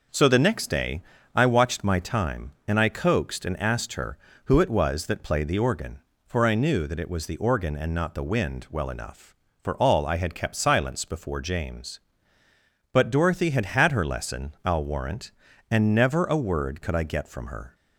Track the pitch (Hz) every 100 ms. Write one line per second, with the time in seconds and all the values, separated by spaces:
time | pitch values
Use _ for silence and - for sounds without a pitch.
0 | _ - 139 127 175 226 - 73 64 78
1 | - - _ - 127 120 123 - 101 92
2 | - 113 80 60 60 _ - 107 110 -
3 | 175 131 71 - 87 87 107 117 - -
4 | 57 - - - - 143 185 107 73 73
5 | - 104 - 76 76 95 123 110 64 64
6 | _ _ _ 120 117 107 151 117 73 80
7 | 85 87 - 82 113 127 85 73 78 85
8 | 80 - 71 113 82 64 - 80 67 60
9 | 55 - - _ _ _ - 85 127 90
10 | 73 87 90 - - - 143 131 67 64
11 | - 78 - 71 78 90 67 60 64 -
12 | _ _ _ _ _ _ _ _ _ 127
13 | 120 135 175 175 170 135 101 127 160 127
14 | 76 60 - 64 69 - 92 82 73 73
15 | 65 98 - _ _ - _ 110 107 107
16 | 127 160 180 156 110 82 67 71 - 82
17 | 78 78 - 67 58 55 53 _ _